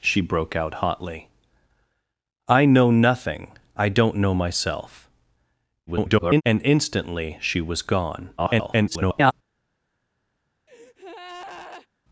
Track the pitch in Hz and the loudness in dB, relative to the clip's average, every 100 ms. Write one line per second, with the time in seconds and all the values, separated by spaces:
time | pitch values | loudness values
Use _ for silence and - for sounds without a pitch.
0 | - 104 85 85 80 82 80 - 90 - | 0 -2 0 -2 -2 -4 -4 -2 -4 -4
1 | 87 82 - _ _ _ _ _ _ _ | -10 -14 -18 _ _ _ _ _ _ _
2 | _ _ _ _ - 123 143 131 123 117 | _ _ _ _ 2 4 6 6 6 6
3 | 120 127 - 73 90 - _ - 104 101 | 4 2 -6 -10 -14 -20 _ -4 0 2
4 | 113 101 98 92 87 - 85 76 - - | 2 2 0 0 -2 -2 -4 -6 -12 -20
5 | _ _ _ _ _ _ _ _ - 87 | _ _ _ _ _ _ _ _ -6 -4
6 | 95 107 87 147 120 107 - 147 - 98 | 2 2 4 2 4 2 2 2 0 -4
7 | 85 85 80 80 - 90 80 85 - 98 | -4 -6 -6 -6 -4 -4 -2 -6 -2 -2
8 | 82 - 90 - 87 113 - 113 104 85 | -2 -8 -14 -6 0 0 0 0 0 0
9 | 92 - 139 - _ _ _ _ _ _ | -2 2 2 2 _ _ _ _ _ _
10 | _ _ _ _ _ _ _ 480 494 466 | _ _ _ _ _ _ _ -20 -20 _
11 | 370 392 359 359 359 349 359 349 _ _ | -20 -18 -18 -16 -16 -18 -18 -20 _ _
12 | _ | _